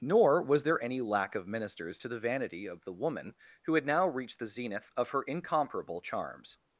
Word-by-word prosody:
Nor 195 - +7
was 145 -2 +4
there 160 +2 +3
any 125 +2 -2
lack 105 -3 +1
of 90 - -4
ministers 105 0 -5
to 130 - -7
the 120 -1 -6
vanity 120 -6 -2
of 85 - -11
the 95 - -9
woman - - -4 0.3
who 160 - +2
had 155 -3 +4
now 175 +6 +5
reached 130 -7 -4
the 115 - -6
zenith 110 -1 -6
of 125 0 +1
her 135 -1 0
incomparable 155 0 -2
charms. - - -6
125 Hz, 205 wpm, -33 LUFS, 105-150 Hz, 0.3 s, Nor